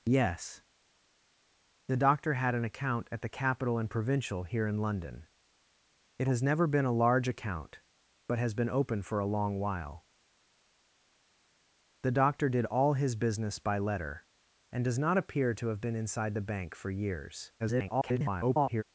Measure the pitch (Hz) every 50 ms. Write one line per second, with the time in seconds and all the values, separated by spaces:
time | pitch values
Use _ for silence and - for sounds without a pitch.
0 | _ 117 127 139 123 92 85 - - - - - _ _ _ _ _ _ _ _
1 | _ _ _ _ _ _ _ _ _ _ _ _ _ _ _ _ _ - 131 120
2 | 139 135 147 143 - 160 143 123 127 127 120 120 117 110 - - 143 135 123 117
3 | 113 - - 113 - - - - 135 131 127 - 131 123 117 117 110 107 - 113
4 | 107 120 139 139 123 - 101 90 90 85 - 113 110 107 104 107 107 107 104 95
5 | 82 67 60 - 78 _ _ _ _ _ _ _ _ _ _ _ _ _ _ _
6 | _ _ _ - 131 131 131 117 127 139 151 156 175 151 143 143 139 127 120 117
7 | 117 120 123 131 123 127 117 - - 113 92 80 71 - - - _ _ _ _
8 | _ _ _ _ _ - 123 117 120 120 104 120 120 117 98 135 139 - 117 104
9 | 92 - 110 104 101 101 104 104 104 101 101 98 98 101 95 87 78 73 - -
10 | _ _ _ _ _ _ _ _ _ _ _ _ _ _ _ _ _ _ _ _
11 | _ _ _ _ _ _ _ _ _ _ _ _ _ _ _ _ _ _ _ _
12 | - 131 123 135 131 143 143 - 147 135 120 123 113 - 110 127 135 147 147 131
13 | 143 131 117 107 117 117 107 107 110 104 - - _ 104 104 101 101 107 104 90
14 | 82 73 73 76 _ _ _ _ _ _ _ _ _ _ - 127 120 123 117 123
15 | 147 160 180 196 - - - 147 131 123 113 - 123 113 110 101 113 120 113 113
16 | 110 107 - 120 110 107 104 107 101 101 104 98 90 80 - - - 98 95 98
17 | 104 101 92 76 69 - - - - - _ _ 113 107 117 127 104 92 113 131
18 | - - 123 127 151 117 98 90 117 123 127 151 143 131 120 110 - _